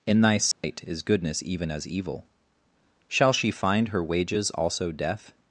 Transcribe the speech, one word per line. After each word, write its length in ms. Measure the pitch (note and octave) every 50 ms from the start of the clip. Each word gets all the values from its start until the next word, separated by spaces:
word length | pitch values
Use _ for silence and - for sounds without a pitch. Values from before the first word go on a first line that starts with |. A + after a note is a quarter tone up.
| _
In 160 | - G#2+ A2
thy 160 | A2 A2 G#2+
sight 440 | G2+ - - - _ - D#2 - - -
Is 160 | D#2 E2+ D#2+ -
Goodness 400 | - G#2+ G2 E2+ D#2 D2+ - -
even 260 | - F#2 E2 F2 D#2+
as 180 | D2+ D2+ D2
Evil? 380 | C#2+ E2 F#2+ F#2+ E3 - - - _ _ _ _ _ _ _ _ _ _ _ _ _ _ _ _ _
Shall 240 | - - C#3 C3
she 180 | B2+ - - A2
find 400 | - - - F#2+ G2 G#2+ A2+ G#2+
Her 140 | G2 F#2 E2+
wages 480 | D#2+ E2+ F2 F2+ F2 - G#2 G2+ -
also 400 | - - E2 E2+ - - F#2 F2
death? 420 | D#2+ D2 D2+ D#2 F#2+ G#2+ - - _ _ _ _